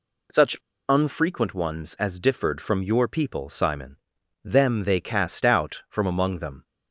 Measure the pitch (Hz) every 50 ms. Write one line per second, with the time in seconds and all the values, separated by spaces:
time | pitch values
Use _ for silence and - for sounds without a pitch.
0 | _ _ _ _ _ _ - 156 147 - - - _ _ _ _ _ - 139 143
1 | 151 143 - - 160 185 175 - 117 95 - 92 85 80 78 80 80 - - -
2 | 107 101 90 90 87 131 131 - - 80 71 - - - 107 95 95 92 110 120
3 | 123 113 - 160 151 - - 73 69 76 - - 90 80 73 71 69 67 69 _
4 | _ _ _ _ _ _ _ _ _ 104 95 135 139 127 120 107 95 98 95 90
5 | - - 117 104 92 85 - - - 120 120 87 78 76 - - _ _ - 107
6 | 101 95 90 92 92 95 95 82 80 73 69 69 _ _ _ _ _ _